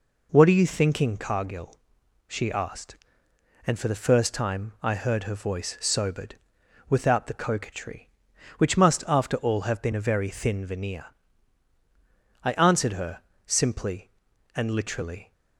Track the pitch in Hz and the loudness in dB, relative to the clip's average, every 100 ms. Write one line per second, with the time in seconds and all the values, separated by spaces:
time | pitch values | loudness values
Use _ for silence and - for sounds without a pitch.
0 | _ _ _ 143 160 185 180 - 151 147 | _ _ _ 8 8 8 4 4 2 2
1 | 131 104 - 101 95 92 85 _ _ _ | -2 -2 -4 -4 -4 -8 -14 _ _ _
2 | _ _ _ - 113 101 90 - - - | _ _ _ -4 -2 -2 -4 -8 -18 -20
3 | _ _ _ _ _ _ - 117 113 104 | _ _ _ _ _ _ -6 -2 -2 -2
4 | - 123 110 - 107 98 107 - 117 101 | 4 4 4 -2 -4 -4 -8 -6 -4 -2
5 | 127 110 101 101 104 90 - - - - | -2 -2 -4 -6 -4 -4 -8 -6 -4 -2
6 | 101 92 98 - _ _ _ _ - 135 | -4 -6 -14 -18 _ _ _ _ -2 0
7 | 135 117 - - - 110 - - - - | 2 0 0 -8 -4 -6 -6 -14 -14 -16
8 | _ _ _ _ - - 156 - 180 - | _ _ _ _ -20 -2 0 6 4 4
9 | - 143 - - 120 107 98 110 117 107 | 0 0 2 -2 0 0 -2 -2 -2 -2
10 | 110 107 98 - 123 98 95 92 98 87 | 0 0 -2 -4 -4 -4 -6 -8 -8 -10
11 | - _ _ _ _ _ _ _ _ _ | -14 _ _ _ _ _ _ _ _ _
12 | _ _ _ _ 127 - 175 180 123 95 | _ _ _ _ -4 4 4 4 0 -4
13 | 85 - _ _ - - 127 - 104 92 | -8 -8 _ _ -4 0 0 -2 -6 -8
14 | - _ _ _ _ - 113 110 101 - | -14 _ _ _ _ -6 -2 -2 -4 -8
15 | 85 90 - _ _ | -8 -10 -16 _ _